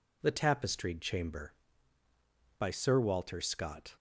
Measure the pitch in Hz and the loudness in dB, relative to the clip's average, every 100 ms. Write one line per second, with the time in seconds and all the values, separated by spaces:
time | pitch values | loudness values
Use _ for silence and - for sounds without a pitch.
0 | _ _ 151 - 151 139 98 - 92 82 | _ _ -2 2 2 2 0 -2 -4 -4
1 | - 92 82 78 73 _ _ _ _ _ | -2 -2 -2 -6 -10 _ _ _ _ _
2 | _ _ _ _ _ _ 98 - - 131 | _ _ _ _ _ _ -4 0 4 6
3 | 110 92 - 87 - - 82 76 - - | 6 2 -2 -6 -6 -4 -6 -8 -16 -20